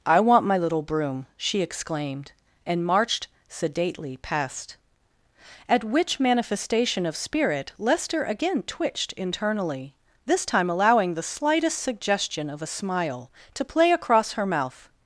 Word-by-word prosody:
"I 160 Hz, -, +6 dB
want 235 Hz, -1 st, +6 dB
my 195 Hz, -1 st, +4 dB
little 165 Hz, -3 st, 0 dB
broom," 145 Hz, -4 st, -3 dB
she 205 Hz, -3 st, 0 dB
exclaimed 145 Hz, -4 st, -5 dB, 0.3 s
and 175 Hz, 0 st, -1 dB
marched 195 Hz, +6 st, +2 dB, 0.2 s
sedately 160 Hz, -4 st, -4 dB
past, 145 Hz, -2 st, -5 dB, 0.9 s
at 240 Hz, 0 st, +4 dB
which 310 Hz, +9 st, +1 dB
manifestation 235 Hz, -4 st, +1 dB
of 160 Hz, -2 st, -3 dB
spirit 265 Hz, -, -1 dB
Lester 310 Hz, -, 0 dB
again 290 Hz, -, -2 dB
twitched 310 Hz, -4 st, -3 dB
internally, 180 Hz, -8 st, -3 dB, 0.3 s
this 360 Hz, +7 st, +2 dB
time 190 Hz, -, +1 dB
allowing 200 Hz, 0 st, +4 dB
the 165 Hz, -, -5 dB
slightest 310 Hz, -, +1 dB
suggestion 200 Hz, -, -2 dB
of 150 Hz, +2 st, -10 dB
a -, -, -7 dB
smile 165 Hz, -12 st, -4 dB, 0.2 s
to 275 Hz, -, -3 dB
play 330 Hz, +5 st, +4 dB
across 225 Hz, -10 st, +4 dB
her 210 Hz, -3 st, -2 dB
mouth. 145 Hz, -8 st, -3 dB
195 Hz, 135 wpm, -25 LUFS, 155-240 Hz, 0.9 s, I